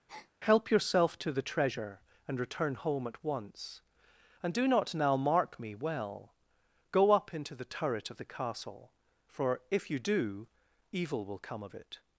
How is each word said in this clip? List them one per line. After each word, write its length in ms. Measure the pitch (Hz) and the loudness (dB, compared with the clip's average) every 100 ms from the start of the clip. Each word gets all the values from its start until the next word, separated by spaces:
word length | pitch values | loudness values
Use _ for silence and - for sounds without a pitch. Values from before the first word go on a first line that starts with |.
| _ - - _ | _ -18 -18 _
Help 260 | - 220 - | 4 4 6
yourself 460 | 214 - 185 170 - | 2 4 4 4 2
to 120 | - | -4
the 120 | 135 | -2
treasure, 580 | - - 139 120 107 98 _ _ - | -2 0 0 0 -10 -12 _ _ -6
and 100 | 131 | -4
return 380 | 123 - 156 | -4 -2 -2
home 320 | 131 165 139 120 | -2 -2 -2 -4
at 160 | - | -6
once. 580 | 156 135 101 - - - _ _ _ _ _ _ | -6 -6 -8 -14 -16 -16 _ _ _ _ _ _
And 100 | 175 | -4
do 140 | 175 262 | 0 4
not 260 | 240 - | 4 2
now 220 | 160 143 | 0 2
mark 420 | 135 139 170 143 - | 2 4 2 2 -6
me 160 | 113 | -10
well 600 | 104 156 151 104 101 104 _ _ _ _ _ _ | -6 -4 -4 -6 -8 -16 _ _ _ _ _ _
go 220 | 185 202 | 4 8
up 200 | 202 - | 6 4
into 220 | 160 143 | -8 -8
the 100 | 127 | -10
turret 460 | 127 - 151 110 - | -12 -4 -2 -2 -6
of 60 | - | -12
the 80 | |
castle; 680 | - - 123 110 - 104 113 _ _ _ _ | -12 -6 -6 -4 -10 -14 -20 _ _ _ _
for 320 | - 135 127 _ | 0 0 0 _
if 200 | 196 - | -4 -2
you 80 | 139 | -4
do, 500 | 117 208 113 98 113 _ _ _ _ | 0 0 0 -4 -14 _ _ _ _
evil 340 | 185 165 131 98 | -6 -2 -4 -6
will 120 | 98 | -10
come 240 | - 113 | -8 -10
of 120 | 101 | -10
it." 260 | 107 - - _ | -14 -16 -20 _